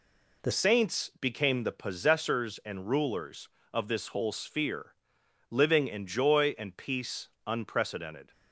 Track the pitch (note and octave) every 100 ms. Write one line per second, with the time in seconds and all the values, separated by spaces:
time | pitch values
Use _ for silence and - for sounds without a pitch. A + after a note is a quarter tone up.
0 | _ _ _ _ B2 - F#3+ A#3+ G#3+ -
1 | - _ C3 - C#3+ B2+ G#2 - G#2+ F2+
2 | B2+ D#3+ - C3 A2+ - G#2+ F#2+ F#2+ C#3+
3 | D3 G2 D2+ D2+ - _ _ A#2 G#2 A2
4 | - G2+ A2 - - D#3 D3 D#2+ - _
5 | _ _ _ _ _ A#2+ D3+ D#3 C#3 G#2
6 | F#2+ G#2 C#3+ D3+ D3 A#2+ G2+ - - C3
7 | B2 - - _ - A#2 A2 B2 A2 F#2
8 | E2 D2+ C2+ _ _